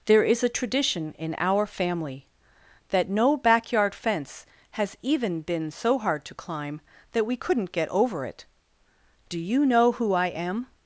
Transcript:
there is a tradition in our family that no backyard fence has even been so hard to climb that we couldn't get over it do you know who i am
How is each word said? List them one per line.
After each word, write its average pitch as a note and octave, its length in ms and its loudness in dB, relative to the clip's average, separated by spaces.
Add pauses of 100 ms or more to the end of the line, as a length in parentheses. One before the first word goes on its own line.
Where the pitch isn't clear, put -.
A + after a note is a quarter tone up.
there G#3+ 180 6
is G#3 200 2
a B3 60 2
tradition A3 680 -4
in D#3+ 200 -6
our G3 280 0
family E3+ 640 -4 (640)
that F#3 200 2
no A#3 280 2
backyard A3+ 560 2
fence F#3 520 -6 (260)
has G3+ 300 -4
even A#3 400 -2
been D#3+ 300 -4
so A#3+ 280 0
hard F3 260 -2
to - 100 -16
climb D3+ 460 -8 (320)
that A3+ 140 0
we B3 100 -2
couldn't A#3+ 360 -2
get D#3+ 180 -2
over G3 340 0
it - 220 -12 (840)
do F3 100 -6
you A3+ 260 2
know A#3+ 280 6
who A3+ 200 0
i F3+ 140 2
am F3+ 400 -4 (180)